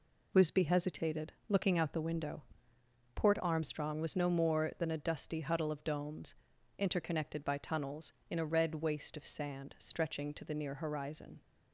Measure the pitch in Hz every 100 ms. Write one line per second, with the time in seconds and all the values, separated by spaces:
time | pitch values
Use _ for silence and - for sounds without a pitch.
0 | _ _ _ 190 185 - 156 180 180 -
1 | 160 156 156 - - 202 196 175 156 165
2 | 160 165 156 147 - - _ _ _ _
3 | _ - 208 208 175 160 156 - 151 151
4 | 160 185 180 175 165 156 156 - 165 156
5 | 165 160 - 160 143 165 156 151 - 147
6 | 147 156 165 - _ _ _ - 196 180
7 | - 165 151 151 143 143 - 156 139 151
8 | - _ _ 170 156 160 165 151 160 151
9 | - - - - 147 139 135 - - -
10 | 160 - 147 147 160 151 147 139 156 147
11 | 139 151 - - _ _ _